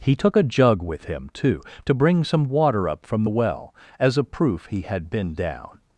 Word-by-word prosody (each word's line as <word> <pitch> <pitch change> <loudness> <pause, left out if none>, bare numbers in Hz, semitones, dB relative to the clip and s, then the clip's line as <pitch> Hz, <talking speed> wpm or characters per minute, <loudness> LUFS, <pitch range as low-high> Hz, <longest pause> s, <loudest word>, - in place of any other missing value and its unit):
He 135 0 +3
took 205 +8 +2
a 210 - +7
jug 120 -6 +4
with 85 -2 -8
him, 65 +2 -9
too, - - 0 0.2
to - - +3
bring 160 +5 +4
some 155 -1 +1
water 135 - +2
up 75 - -6
from 110 -1 -1
the 110 - +1
well, 115 +1 -2 0.3
as 130 +1 +3
a 145 - +3
proof 160 -8 -2
he 100 -4 -6
had 90 -4 -7
been 95 -7 -4
down. - - -7
120 Hz, 220 wpm, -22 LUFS, 95-145 Hz, 0.3 s, a